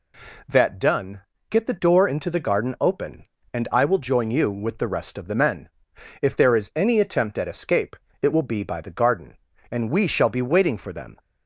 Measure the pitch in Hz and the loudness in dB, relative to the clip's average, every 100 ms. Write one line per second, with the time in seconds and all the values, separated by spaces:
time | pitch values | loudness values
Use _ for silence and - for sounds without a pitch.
0 | _ - - - - 131 113 92 139 160 | _ -20 -20 -20 0 2 2 2 0 0
1 | 95 98 _ _ _ 220 220 190 170 175 | -6 -14 _ _ _ -2 0 0 4 4
2 | 190 147 175 165 - 101 123 - 151 190 | 4 0 -4 -4 0 0 0 0 -2 -2
3 | 80 71 - _ _ 120 117 120 147 185 | -10 -12 -20 _ _ -6 0 2 2 0
4 | 123 123 113 131 127 101 107 110 113 90 | 0 0 0 0 0 -2 -6 -4 -4 -4
5 | - - 87 107 143 90 - _ _ - | -6 -12 -4 0 0 0 -14 _ _ -20
6 | - - 139 - 131 117 101 151 208 226 | -20 -2 -2 4 4 4 0 -2 2 2
7 | 202 - 110 101 87 - - 170 98 - | 0 -2 -2 -4 -6 -8 0 0 0 -12
8 | _ _ 143 160 131 110 98 85 80 82 | _ _ 0 0 0 -4 -4 -6 -8 0
9 | 120 101 64 58 _ _ _ 120 113 170 | 0 0 -6 -20 _ _ _ -4 -2 0
10 | 196 - 120 123 123 175 180 110 101 80 | 0 2 0 0 0 2 2 -2 -8 -12
11 | 58 52 _ _ | -14 -18 _ _